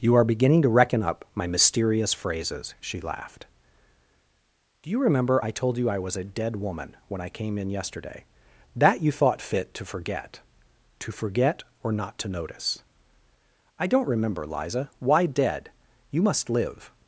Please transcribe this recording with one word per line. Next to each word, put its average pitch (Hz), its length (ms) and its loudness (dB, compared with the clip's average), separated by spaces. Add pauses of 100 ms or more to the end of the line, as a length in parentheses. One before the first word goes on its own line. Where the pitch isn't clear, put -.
"You 117 140 6
are 120 80 8
beginning 127 400 6
to 135 60 4
reckon 120 340 4
up 85 220 -2 (100)
my 92 100 -2
mysterious 110 640 2
phrases!" - 680 -6
she - 200 -10
laughed. - 460 -12 (1400)
"Do - 80 -14
you 208 80 -2
remember 131 460 2
I 113 80 -4
told 127 260 -2
you 120 120 0
I 101 100 0
was 92 160 -4
a 95 80 -6
dead 110 320 -4
woman 95 400 -6 (140)
when 95 120 -6
I 90 80 -8
came 107 300 -6
in 98 100 -4
yesterday? 92 560 -8 (520)
That 180 260 4
you 151 80 4
thought 131 300 2
fit - 340 -6
to 104 100 -10
forget. 90 540 -8 (640)
To - 100 -8
forget 117 540 0 (180)
or 113 80 -2
not 104 280 -4
to 104 100 -8
notice." - 560 -8 (920)
"I 185 120 -2
don't 254 180 2
remember, 110 400 -2
Liza. 85 420 -6 (120)
Why 151 260 4
dead? 127 460 -2 (400)
You 160 100 0
must - 260 0
live." 110 440 -4 (140)